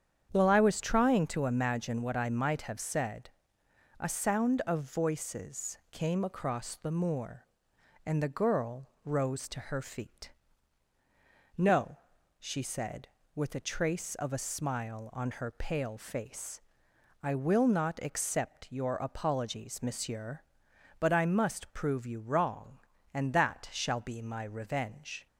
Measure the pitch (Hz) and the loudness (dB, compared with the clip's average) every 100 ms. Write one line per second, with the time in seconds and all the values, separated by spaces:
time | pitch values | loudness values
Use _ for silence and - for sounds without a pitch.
0 | _ _ _ 190 190 202 214 - - 226 | _ _ _ 4 8 8 6 4 2 4
1 | 247 240 156 123 127 123 123 120 - 117 | 6 6 4 0 2 2 2 0 -2 -2
2 | 120 123 120 120 139 151 - 107 - 156 | -2 -2 0 0 0 0 -4 -8 -4 -2
3 | 117 110 - _ _ _ _ _ _ - | -2 -6 -16 _ _ _ _ _ _ -8
4 | 170 - 220 208 240 254 - 165 139 - | -6 0 2 2 2 2 2 -2 0 0
5 | 160 156 - - 95 143 - - _ - | 2 0 -6 -8 -8 -8 -10 -10 _ -4
6 | 160 185 190 - 139 120 - - 156 165 | 0 0 -2 -2 -4 -4 -6 -8 -4 0
7 | 175 143 113 123 _ _ _ _ _ _ | 0 -2 -4 -12 _ _ _ _ _ _
8 | - 156 147 - 220 180 117 127 135 _ | 0 0 0 2 2 2 0 -8 -14 _
9 | 143 147 135 131 - - - 139 - - | -2 0 2 -2 -6 -10 -6 -6 -6 -10
10 | 107 _ - _ _ _ _ _ _ _ | -10 _ -18 _ _ _ _ _ _ _
11 | _ _ _ _ _ - 190 170 110 - | _ _ _ _ _ 2 4 4 2 -12
12 | _ _ _ _ - 139 123 - 113 - | _ _ _ _ -6 -6 -4 -4 -6 -8
13 | - _ _ - 143 139 - - 160 170 | -14 _ _ -4 -4 -4 -6 0 0 0
14 | - - 143 131 - - 147 123 113 110 | -6 -6 -4 -2 -4 -2 -2 -2 -4 -8
15 | 110 127 123 - 117 - - 160 123 107 | -8 -4 -4 -2 -8 -4 0 0 -2 -6
16 | - 127 107 - - - _ _ _ _ | -6 -6 -6 -10 -12 -14 _ _ _ _
17 | _ _ 143 139 139 214 254 190 160 - | _ _ -4 0 4 6 6 4 2 -2
18 | 147 - - 156 120 _ - 127 127 127 | -6 -4 0 0 -2 _ -10 -4 -2 0
19 | 135 - 160 135 117 - 110 - 123 - | -4 -2 0 0 -2 -6 -10 -4 -4 -4
20 | - 110 110 143 _ _ _ _ - - | -6 -6 -6 -10 _ _ _ _ -20 0
21 | 160 170 165 196 214 - - - 151 135 | 4 4 4 2 2 -2 -12 -4 0 0
22 | 120 113 110 151 160 123 110 135 _ _ | -2 -8 0 2 2 -2 -14 -20 _ _
23 | _ 139 135 147 139 - - - - 120 | _ -2 2 4 4 0 -10 -4 -2 -2
24 | 120 117 113 113 110 110 107 143 110 - | -4 -8 -6 -6 -6 -8 -2 -2 -2 -6
25 | - - - | -12 -12 -12